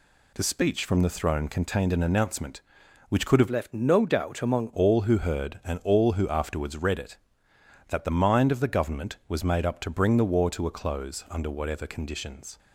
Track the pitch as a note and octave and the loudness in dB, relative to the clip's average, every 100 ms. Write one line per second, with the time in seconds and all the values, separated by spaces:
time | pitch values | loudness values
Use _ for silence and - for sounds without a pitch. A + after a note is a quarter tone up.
0 | _ _ _ - - - E3+ - - F2+ | _ _ _ -6 -4 0 0 0 0 2
1 | F2+ - F2 D#2 D2 - F2 G2+ F#2 F2 | 2 0 0 0 -2 -4 -2 0 0 0
2 | E2+ G2 G#2+ - D2 - _ _ - - | 2 2 0 -4 -10 -12 _ _ -20 -20
3 | _ G2+ - C3+ A#2+ A#2+ - G#2+ B2+ F#3 | _ -2 2 4 4 0 -6 -2 2 4
4 | G#3 A2 D2+ - A#2+ B2 A2+ - F#2+ A2+ | 4 0 -2 -4 -2 0 -2 2 4 4
5 | G#2 G#2+ E2 C#2+ C#2 - - E2+ G2 G#2 | 4 2 2 -2 -4 -8 -6 -4 4 4
6 | A#2 G2+ F#2+ D#2+ D#2 D#2+ C#2+ D2+ F2+ F#2 | 4 2 0 0 -2 -6 -6 -2 -2 -2
7 | A#1+ - _ _ _ _ _ - - E2 | -6 -20 _ _ _ _ _ -20 -8 -4
8 | - E2 G2 A#2 C3+ B2+ B2+ F#2+ D#2 D2 | -2 2 4 4 4 2 0 0 -2 -4
9 | F2+ - _ E2 F2 F2 E2+ - F2 E2 | -8 -12 _ -4 0 0 -2 -4 -8 0
10 | G2 A#2 G#2+ F2+ F2 - E2 - F2 C#2 | 2 4 2 2 0 -2 -6 -4 -6 -6
11 | C2+ - - E2+ D#2 D2 D2+ D2+ D2+ - | -8 -12 -10 -6 -6 -6 -6 -6 -8 -10
12 | D2 D2+ C#2+ C2+ - - _ | -8 -8 -10 -14 -18 -20 _